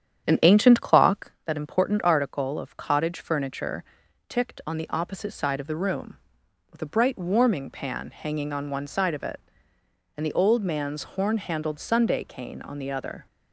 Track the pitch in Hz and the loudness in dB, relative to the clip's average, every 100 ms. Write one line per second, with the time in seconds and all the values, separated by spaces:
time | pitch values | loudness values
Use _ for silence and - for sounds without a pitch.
0 | _ _ - 160 170 208 254 240 - 151 | _ _ 0 4 6 8 8 6 8 6
1 | 143 202 - _ - 151 151 - - 208 | 8 2 -8 _ -6 -6 -2 -2 0 2
2 | 175 156 143 - 135 156 151 - - 147 | 2 2 0 -4 -4 -6 -8 -14 0 2
3 | 165 175 - 151 135 - 147 160 - _ | 2 -6 -4 -2 -2 -6 -6 -6 -12 _
4 | _ _ _ 240 247 - - 160 160 160 | _ _ _ -4 -4 -8 -6 -6 -4 -4
5 | 175 190 196 - 143 139 143 156 190 143 | -4 -6 -8 -4 -4 -4 -6 -4 -4 -4
6 | - - _ _ _ _ _ - 151 220 | -8 -16 _ _ _ _ _ -12 -4 0
7 | 254 220 175 208 247 160 135 - 139 123 | 0 0 -2 2 2 2 -6 -8 -6 -6
8 | 131 - 151 151 147 143 143 139 143 - | -8 -8 -6 -4 -4 -6 -4 -6 -4 -2
9 | 185 147 - - _ _ _ _ _ _ | -2 -4 -8 -10 _ _ _ _ _ _
10 | _ - 156 - 196 233 196 151 143 151 | _ -6 -2 2 2 2 0 -2 -2 -6
11 | - - 202 220 - 156 156 151 - 233 | -8 -4 -2 -2 -2 -4 -4 -6 -2 0
12 | 226 135 - - 120 123 - 143 135 135 | 2 0 -4 -10 -10 -10 -10 -8 -6 -6
13 | - - - _ _ | -6 -12 -16 _ _